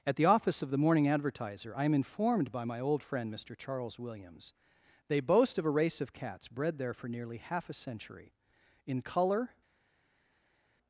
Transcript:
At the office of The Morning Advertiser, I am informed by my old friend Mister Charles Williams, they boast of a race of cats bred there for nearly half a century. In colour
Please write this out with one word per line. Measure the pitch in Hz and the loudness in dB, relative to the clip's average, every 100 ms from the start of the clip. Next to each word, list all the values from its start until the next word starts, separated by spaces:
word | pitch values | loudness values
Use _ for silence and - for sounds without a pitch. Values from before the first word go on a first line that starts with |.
At | - | -2
the | 139 | 4
office | 160 214 - - | 6 6 4 -2
of | 139 | -2
The | 139 | 2
Morning | 156 160 143 | 4 6 4
Advertiser, | 147 143 - 110 101 117 | 2 0 -4 -8 -8 -8
I | 107 | -2
am | 147 | 2
informed | 147 131 - 220 233 123 | 2 0 -2 0 2 0
by | 123 | -2
my | 117 117 | -4 -4
old | 135 147 | 0 -2
friend | - 135 110 | -2 -4 -4
Mister | 107 - | -8 -12
Charles | 120 - 131 120 110 | -12 -8 -6 -6 -8
Williams, | 120 107 90 82 - _ _ _ _ _ _ | -10 -10 -14 -18 -20 _ _ _ _ _ _
they | 147 | 0
boast | 131 196 254 - | 6 6 6 2
of | 160 | 2
a | |
race | 147 165 - | 2 2 0
of | 135 | -8
cats | - 123 92 - | -6 -8 -8 -12
bred | 120 156 151 | -4 -4 -2
there | 127 | -6
for | 117 123 | -6 -8
nearly | 120 117 117 | -6 -8 -10
half | - 175 - | -6 -6 -6
a | |
century. | 151 - 113 - 92 - _ _ _ _ _ - | -10 -10 -10 -12 -16 -18 _ _ _ _ _ -4
In | 131 | -4
colour | - 175 185 202 247 _ _ _ _ _ _ _ _ _ _ _ _ _ | 0 2 2 2 -2 _ _ _ _ _ _ _ _ _ _ _ _ _